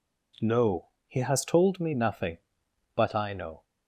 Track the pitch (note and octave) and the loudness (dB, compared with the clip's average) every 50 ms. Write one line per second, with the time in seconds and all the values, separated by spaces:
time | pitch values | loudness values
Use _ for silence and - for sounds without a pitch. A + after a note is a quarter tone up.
0 | _ _ _ _ _ _ _ - A#2 A2 A2+ A#2+ A#2+ G#2+ F#2 E2 - _ _ _ | _ _ _ _ _ _ _ -4 -2 0 2 2 2 2 0 -2 -6 _ _ _
1 | _ _ - C3 B2+ - C#3 - - - - E3+ F3+ G3 F3+ - E3 D#3+ D3+ B2 | _ _ -6 -4 -2 0 -2 -2 0 2 4 4 4 4 2 -2 -4 -4 -2 0
2 | A#2 A2 - - - F2 E2+ - _ _ _ _ _ _ _ _ _ _ _ - | 0 -2 -2 -2 -6 -6 -6 -10 _ _ _ _ _ _ _ _ _ _ _ 0
3 | A2 G2+ - G#2+ G#2 G2+ G2+ F#2 F2 D#2+ D#2+ - _ _ _ _ _ | 0 2 0 -4 -4 -4 -6 -8 -10 -10 -12 -16 _ _ _ _ _